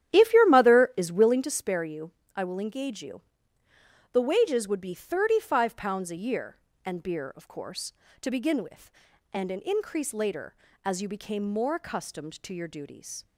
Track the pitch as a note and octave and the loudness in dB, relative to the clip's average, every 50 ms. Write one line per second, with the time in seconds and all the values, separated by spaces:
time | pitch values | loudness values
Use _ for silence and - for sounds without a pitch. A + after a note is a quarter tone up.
0 | _ _ - F4+ A4+ A4+ - A4+ A#4 F#4+ C#4 B3+ A#3+ A#3+ A#3+ B3 B3+ - - - | _ _ 6 6 6 8 8 8 8 10 8 8 10 10 8 8 6 4 0 -6
1 | F3+ E3 E3+ F#3 A3 A3+ B3 B3+ C4+ D4+ - - - - F#3+ F3 E3 D#3+ D3+ D3+ | -6 -4 2 4 4 4 4 0 -2 -4 -8 -6 -4 -4 -4 -2 -4 -6 -8 -12
2 | D#3 E3+ _ _ _ _ _ G3 F#3+ F3+ F#3 F#3+ G#3 A3 G3+ C4+ C4+ C#4 G#3+ F3 | -12 -14 _ _ _ _ _ -8 -6 -6 -6 -6 -8 -8 -6 -6 -8 -8 -8 -10
3 | D#3 B2+ F2+ - _ _ _ _ _ _ _ _ _ _ _ _ _ _ _ _ | -14 -16 -16 -18 _ _ _ _ _ _ _ _ _ _ _ _ _ _ _ _
4 | _ _ _ B3 B3 B3+ E4+ A4+ A#4 F4+ C4+ A#3+ G#3+ F#3+ G3+ F#3+ F#3 F#3 F3 - | _ _ _ 0 2 4 2 2 2 2 2 -2 -2 -2 -6 -6 -6 -10 -12 -12
5 | - - F4 F4+ G#4 A4 A4+ A4 - - D4+ B3 A#3 A3+ - - - G3+ F#3+ F#3+ | -8 -6 -2 -2 0 2 0 0 0 0 0 0 0 0 -4 -8 -6 -6 -6 -6
6 | F#3 E3+ E3+ E3 G3+ C4 A#3+ D#3+ G#2+ G#2+ _ _ _ _ _ _ _ F#3+ F3+ F3 | -6 -8 -10 -8 -6 -4 -4 -4 -6 -10 _ _ _ _ _ _ _ -8 -8 -8
7 | - F#3 F3 D#3 C3+ C3 - - - _ - E3+ F#2+ A2+ F#3 - - - _ _ | -6 -6 -6 -6 -6 -8 -12 -18 -20 _ -14 -14 -12 -12 -12 -12 -14 -14 _ _
8 | _ _ _ _ - C4 A#3 C4 A3 D#4 E4 B3 F3 D3 - _ - _ _ _ | _ _ _ _ -8 -6 -6 -2 -2 -2 -2 -2 -4 -8 -16 _ -20 _ _ _
9 | _ _ _ _ _ _ - G3 F#3+ F#3 F#3 F#3+ - - - G#4+ G#4 - - D#4+ | _ _ _ _ _ _ -8 -6 -6 -6 -6 -8 -4 -4 -4 -4 -4 -4 -8 -6
10 | C#4 - - G#3+ G#3+ G#3 F3 D3 F#2+ - _ _ _ _ _ _ _ G3 F#3 F3+ | -6 -6 -4 -4 -4 -4 -4 -8 -12 -16 _ _ _ _ _ _ _ -6 -4 -4
11 | G#3 G3 G#3 G#3 - - A3 G#3 G3+ G3+ G#3 G#3+ A#3 C#4 D#4+ E4+ - - A#3 F#3 | -6 -8 -8 -12 -10 -8 -6 -6 -4 -4 -2 -2 -2 -2 -4 -6 -6 -6 -8 -8
12 | - - - D#3+ D3 D#3 D#3 - - - F#3+ F3 E3+ E3 D#3 D#3 C#3+ - A#2+ A2 | -8 -8 -12 -12 -12 -12 -14 -16 -14 -12 -10 -10 -10 -10 -10 -12 -14 -14 -16 -20
13 | - - - - - _ _ | -16 -16 -16 -16 -18 _ _